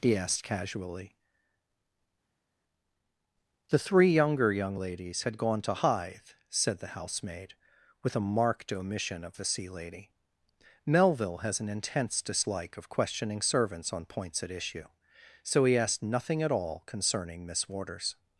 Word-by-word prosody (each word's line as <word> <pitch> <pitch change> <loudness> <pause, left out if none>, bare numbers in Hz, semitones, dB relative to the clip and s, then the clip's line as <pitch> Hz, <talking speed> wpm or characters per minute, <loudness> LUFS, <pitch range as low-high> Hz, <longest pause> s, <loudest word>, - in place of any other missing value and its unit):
he 120 -5 +5
asked 90 -3 0
casually. 90 +2 -7 2.5
The - - +5
three 185 -2 +7
younger 150 -8 +5
young 100 0 -2
ladies 90 -2 -5
had 120 -3 -3
gone 110 -2 0
to - - -1
Hythe, - - -1 0.2
said - - +2
the - - -11
housemaid, 90 +2 -7 0.5
with - - -1
a - - +2
marked 110 +4 +1
omission 95 -2 -4
of 90 +3 -14
the 100 - -9
Sea 95 0 -1
Lady. 85 +2 -13 0.7
Melville 150 - +5
has 110 +1 -1
an 110 - -5
intense 105 0 -1
dislike - - -1
of - - -14
questioning 105 -2 -2
servants 105 - +2
on 80 - -7
points 90 -9 -5
at 90 - -9
issue, 90 -1 -7 0.6
so 145 - +4
he 125 -1 +6
asked 115 -1 +2
nothing 125 +8 -1
at 155 - +1
all 85 - -2
concerning 90 -4 -1
Miss 85 - -1
Waters. 95 0 -5
100 Hz, 145 wpm, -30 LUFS, 90-115 Hz, 2.5 s, three